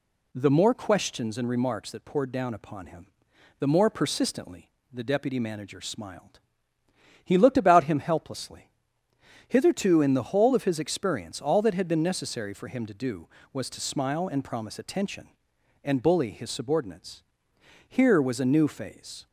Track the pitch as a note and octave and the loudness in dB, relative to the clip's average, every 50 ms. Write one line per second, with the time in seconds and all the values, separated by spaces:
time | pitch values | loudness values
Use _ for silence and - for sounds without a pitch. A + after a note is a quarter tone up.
0 | _ _ _ _ _ _ _ B2+ C3 C#3+ C#3 D#3 F#3+ A#3 B3+ - - - G#3+ F#3 | _ _ _ _ _ _ _ 0 2 4 6 6 6 4 2 0 0 0 2 2
1 | - - - - A#2+ A2 G#2 B2+ A#2+ A#2+ B2 A#2+ B2 C3 A2+ G2 - - - G#2+ | 2 -4 -6 -6 -6 -6 -4 -4 -4 -2 0 0 0 -2 -4 -6 -10 -14 -16 -16
2 | _ - - D3 C3+ B2+ B2 B2+ B2+ B2 A2+ F#2+ - - A2 G2+ F2 E2 - F2 | _ -4 -4 -4 -4 -2 -4 -6 -6 -6 -8 -12 -14 -16 -14 -16 -14 -16 -18 -20
3 | F2 _ _ _ _ _ _ _ _ _ _ _ C#3+ C#3 D3 F3 G#3 A3 - - | -20 _ _ _ _ _ _ _ _ _ _ _ 0 2 4 4 4 2 2 0
4 | D#3 - - - - - - - F2+ - F2+ E2+ _ _ _ _ _ _ C3 B2 | -2 -2 0 -2 -2 -4 -4 -10 -12 -12 -16 -18 _ _ _ _ _ _ -14 -10
5 | A#2 A2+ C#3 C#3 - C#3+ C3 B2+ A#2 A2 A2 G#2 G2+ F#2 - F#2 - - - - | -4 -4 -4 -4 -4 -4 -4 -4 -4 -4 -6 -10 -12 -14 -16 -14 -14 -14 -12 -12
6 | A2 F#2+ F2+ - _ _ _ _ _ _ _ _ _ _ _ _ _ _ _ _ | -12 -14 -14 -18 _ _ _ _ _ _ _ _ _ _ _ _ _ _ _ _
7 | _ _ _ _ _ - F3+ F3+ G#3+ C4+ - C4+ F#3+ F#3+ F3 F3 C#3 D3 D#3+ C#3 | _ _ _ _ _ 2 4 6 6 6 6 4 6 8 6 8 6 4 -2 -2
8 | - - E3 D3 _ - A2 - - - F2+ E2 - _ _ _ _ _ _ _ | 0 -2 -2 -2 _ -10 -14 -14 -14 -14 -16 -20 -20 _ _ _ _ _ _ _
9 | _ _ _ _ _ _ - - _ _ - C4 C4 F4 C#4 - - G3 E3+ D#3+ | _ _ _ _ _ _ -20 -20 _ _ 2 4 4 4 2 2 2 4 4 6
10 | D3 C#3 C3 C3 A2+ - - G3 G#3+ C4 C4+ G#3 - G3+ E3+ D#3+ D3+ - - - | 6 4 2 0 -2 -2 2 4 4 4 4 2 0 -2 -2 -2 -6 -6 -6 -4
11 | - F#3+ D#3 G#2+ E2+ E2 - - C3+ C#3+ E3 G#3 G#3 A3+ F3+ F#3 F#3+ E3 E3 D#3+ | -4 -4 -4 -4 -6 -12 -14 -8 -2 0 0 2 2 2 0 -2 -2 -2 0 0
12 | D#3 F3+ F3+ - C#3 - - B2 G#2+ G2+ G2+ - - A#2 - B2 A2+ G#2 G#2 G2+ | 0 -2 -2 -4 -8 -8 -8 -8 -8 -8 -10 -12 -12 -10 -8 -8 -8 -8 -8 -6
13 | C3+ C3 G#2 E2+ E2 _ _ - - _ - C3+ B2 - - - - - - D3 | -6 -6 -6 -6 -12 _ _ -20 -20 _ -8 -8 -8 -8 -10 -10 -10 -6 -4 -4
14 | C3+ C3+ C#3+ D#3+ F3+ F#3 D3 C#3 C3 - C3+ A#2 A2 G#2 - - - - - F#3+ | -2 -2 -2 -4 -4 -4 -4 -6 -6 -6 -8 -8 -8 -10 -12 -14 -14 -8 -4 -4
15 | G3+ - - - A#2+ _ _ _ _ _ _ _ _ _ _ _ _ C#3 C#3 C3 | -4 -4 -6 -14 -16 _ _ _ _ _ _ _ _ _ _ _ _ -2 -2 2
16 | A2+ D#3+ F3+ F3 C3+ G#2 F2 - B2 - - - B2+ A2+ D#3 E3 B2+ F#2+ D#2+ F#2 | 4 2 4 4 0 -4 -6 -10 -12 -10 -10 -10 -4 -2 -2 -2 -2 -6 -16 -16
17 | _ - - - _ _ _ _ _ _ _ _ _ - - _ _ _ - - | _ -20 -20 -20 _ _ _ _ _ _ _ _ _ -20 -20 _ _ _ 2 4
18 | C4 B3+ G#3 D#3+ C3+ B2+ A#2+ A#2+ C3+ B2+ C#3 D#3 D#3 C#3 - - G#2+ F2 - - | 6 6 6 6 4 2 0 0 2 4 4 4 4 2 0 -8 -14 -14 -14 -18
19 | - - - - - _ | -18 -18 -18 -18 -18 _